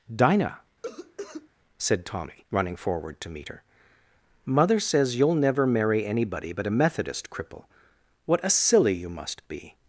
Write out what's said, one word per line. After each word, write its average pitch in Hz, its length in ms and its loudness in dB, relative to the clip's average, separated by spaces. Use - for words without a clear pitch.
"Dinah," 127 500 2
said 90 260 0
Tommy, - 460 -10
running 92 260 0
forward 80 460 -6
to 87 80 -12
meet 76 180 -12
her, - 160 -16
"mother 175 360 2
says 135 340 2
you'll 147 220 2
never 135 280 2
marry 110 400 2
anybody 104 480 -2
but 95 160 -6
a 104 80 -2
Methodist 135 540 0
cripple. - 380 -12
What 165 180 0
a - 60 -2
silly 170 460 4
you 87 160 -6
must - 360 -12
be!" - 300 -14